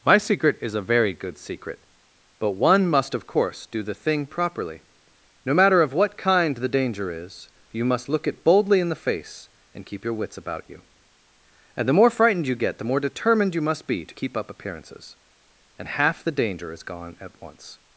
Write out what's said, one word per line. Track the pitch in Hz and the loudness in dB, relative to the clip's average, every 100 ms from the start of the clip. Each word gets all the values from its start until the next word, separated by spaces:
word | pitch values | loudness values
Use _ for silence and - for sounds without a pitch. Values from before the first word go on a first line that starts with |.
My | - 202 | 6 4
secret | - 180 156 - | 4 2 2 0
is | 120 | -4
a | 104 | -4
very | 95 120 107 | 2 2 2
good | 90 92 80 | 0 -10 -10
secret; | - 92 - - _ _ _ _ _ _ | -12 -10 -10 -14 _ _ _ _ _ _
but | 107 | -4
one | 95 139 190 185 | 2 4 4 4
must | 147 127 | 2 0
of | 117 - | -6 -2
course | 160 95 - - | 0 0 -4 -8
do | 110 | -6
the | 101 | -6
thing | 98 156 151 | -4 -2 -2
properly: | 143 - 175 170 87 80 _ _ _ _ _ _ | -4 -4 -4 -4 -8 -10 _ _ _ _ _ _
no | 127 | 0
matter | 160 196 185 | 4 6 6
of | 147 | 4
what | 139 196 - | 2 0 0
kind | 190 185 165 120 | 0 2 2 -2
the | 127 135 | -2 0
danger | 127 101 95 | 0 -4 -6
is, | 82 90 - - _ _ | -6 -10 -16 -20 _ _
you | 113 | -2
must | 120 123 - | 0 0 0
look | 151 | -2
it | 151 - | -2 0
boldly | 156 190 202 196 | 4 4 4 2
in | 170 | 2
the | |
face | 156 - 90 - - - _ _ | -4 -4 -4 -8 -18 -20 _ _
and | - | -16
keep | 98 101 | -12 -8
your | 117 | -6
wits | 110 98 - | -4 -6 -8
about | 87 80 - | -8 -10 -10
you, | - _ _ _ _ _ _ _ _ _ - | -20 _ _ _ _ _ _ _ _ _ -4
and | 117 | 2
the | 160 | 6
more | 233 | 4
frightened | - 226 185 139 | 4 2 2 -2
you | |
get | 120 107 - | 0 -2 -2
the | 113 | -2
more | 139 | -2
determined | 139 - 226 226 196 | -2 -2 0 2 2
you | 165 | 0
must | 151 156 | -2 -4
be | - 101 | -4 -4
to | 78 | -6
keep | - 127 117 | -8 -6 -4
up | 104 | -8
appearances | - 101 82 - - - - _ _ _ _ _ - | -10 -10 -10 -14 -20 -20 -20 _ _ _ _ _ -14
and | 104 | -10
half | - 147 - | 0 0 0
the | - | -4
danger | 139 113 87 85 | 0 -2 -2 -8
is | 80 | -10
gone | - 87 87 85 | -12 -12 -12 -14
at | 95 _ | -18 _
once. | 80 71 - - _ | -18 -18 -20 -20 _